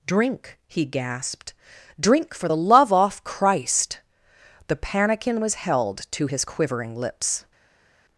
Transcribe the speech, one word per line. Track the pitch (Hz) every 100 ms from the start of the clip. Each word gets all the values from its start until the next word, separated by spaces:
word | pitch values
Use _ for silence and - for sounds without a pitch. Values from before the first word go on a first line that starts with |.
"Drink!" | - 190 247 226 - - _
he | -
gasped. | 143 135 123 123 - - - _ - - - -
"Drink, | 185 294 -
for | - 175
the | 160
love | 175 247 262
off | 185 196 -
Christ!" | - - 196 185 123 - - - _ _ _ _ - - -
The | 160
pannikin | - 202 208 220 247 233
was | 220
held | - 190 135 104 98 -
to | -
his | 147 139
quivering | - - 156 123 113
lips. | 113 123 - - - _ _ _ _ _ _ _